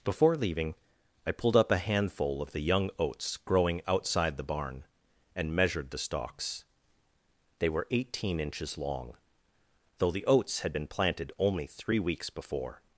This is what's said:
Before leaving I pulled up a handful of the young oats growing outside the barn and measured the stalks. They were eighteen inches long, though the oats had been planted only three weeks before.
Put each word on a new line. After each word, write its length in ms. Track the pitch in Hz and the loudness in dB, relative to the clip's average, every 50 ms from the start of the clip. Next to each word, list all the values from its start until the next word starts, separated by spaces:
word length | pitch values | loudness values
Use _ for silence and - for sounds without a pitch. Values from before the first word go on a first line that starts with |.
| _ | _
Before 320 | 101 92 - 151 160 165 | -4 2 4 4 4 4
leaving 400 | 151 123 92 80 80 80 80 80 _ _ _ _ _ _ _ _ _ _ | 2 -2 -2 -2 -2 -4 -4 -6 _ _ _ _ _ _ _ _ _ _
I 40 | - | -6
pulled 240 | - - - 120 110 | -4 0 0 6 6
up 160 | 113 110 - | 6 6 6
a 60 | 104 | 2
handful 640 | 92 87 101 104 101 101 92 - - 76 71 69 69 | 2 2 0 2 2 2 0 0 -2 -2 -2 0 -2
of 100 | 73 - | -4 -4
the 100 | - 78 | -4 -2
young 280 | 76 80 92 98 98 95 - | 2 2 2 2 2 -2 0
oats 400 | - 85 71 - - - - - | -2 -2 -2 -2 -6 -8 -8 -8
growing 440 | - _ - 95 92 87 87 85 85 - | -10 _ 2 4 4 4 4 0 -2 0
outside 500 | - 92 95 - - - 92 82 80 73 | 0 0 0 0 0 0 2 2 2 -2
the 60 | 67 71 | -4 -6
barn 420 | 71 76 76 71 67 65 67 - _ _ _ _ _ _ _ _ _ _ | -4 -4 -4 -4 -6 -8 -10 -16 _ _ _ _ _ _ _ _ _ _
and 200 | 90 82 78 82 | -4 -2 0 2
measured 360 | 87 92 87 - 80 71 65 | 2 2 2 2 -4 -6 -6
the 80 | 67 65 | -8 -8
stalks. 680 | - - - 76 60 58 - - - - - - - _ _ _ _ _ _ _ _ _ _ _ _ _ _ _ _ _ _ _ | -6 -4 -4 -4 -6 -6 -8 -10 -8 -8 -8 -10 -16 _ _ _ _ _ _ _ _ _ _ _ _ _ _ _ _ _ _ _
They 100 | 87 82 | -2 0
were 160 | 78 80 - _ | 0 -2 -2 _
eighteen 480 | 127 120 131 - - - - 98 90 80 | -2 -2 -2 -4 -8 -4 -2 -2 -2 -2
inches 400 | 76 73 - - - - - 78 | -2 -4 -4 -8 -8 -8 -6 -6
long, 360 | 71 69 69 65 64 62 - _ _ _ _ _ _ _ _ _ _ _ _ _ _ _ _ _ | -4 -4 -4 -4 -6 -10 -16 _ _ _ _ _ _ _ _ _ _ _ _ _ _ _ _ _
though 100 | 95 87 | 0 0
the 160 | 85 101 - | 0 0 2
oats 360 | - 139 127 104 - - - | 4 4 4 4 2 -6 -4
had 120 | - 82 | -4 -2
been 160 | 76 76 76 | -2 -4 -6
planted 460 | - - - 95 90 85 - 76 - - | -4 -2 0 0 0 0 -2 -6 -8 -2
only 300 | - 95 101 98 87 - | 0 0 2 2 0 -4
three 320 | - - - - - 113 110 | -6 -12 -10 -4 0 0 0
weeks 320 | 90 87 82 - - - | 2 0 -2 -2 -6 -10
before. 500 | _ 76 - - - 69 64 60 - - _ _ _ | _ -10 -8 -4 -4 -4 -4 -6 -10 -14 _ _ _